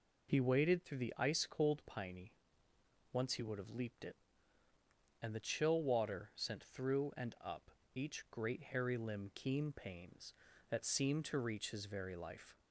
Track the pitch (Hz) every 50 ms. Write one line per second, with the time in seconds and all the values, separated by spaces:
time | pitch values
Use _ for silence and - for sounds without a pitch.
0 | _ _ _ _ _ - 143 139 123 127 127 135 147 165 180 175 _ - 143 131
1 | 123 110 - - 123 139 165 - - - - - 151 151 147 - - - - 113
2 | 98 90 90 90 90 110 _ _ _ _ _ _ _ _ _ _ _ _ _ _
3 | _ _ - 127 131 127 - - 117 110 107 101 98 110 113 120 127 117 _ _
4 | - - - _ _ _ _ _ _ _ _ _ _ _ _ _ _ _ _ _
5 | _ _ _ _ - 113 107 110 - - - - 151 156 165 165 156 135 123 117
6 | 110 104 101 92 107 - - - - - 113 - - - - - 131 131 135 139
7 | 143 147 - - 127 117 - - - 90 80 71 _ - - _ _ _ _ 131
8 | 139 156 - - - _ - 117 110 113 127 - - - - 127 123 123 123 117
9 | 113 110 107 101 98 98 _ - - 135 131 143 151 151 139 - - 98 90 85
10 | 90 - - - - - - - - - - - - _ 117 113 - - - -
11 | 139 135 143 156 151 - - 139 120 117 107 101 - - - 107 101 98 101 98
12 | 92 92 90 87 85 82 92 - - - - _ _ _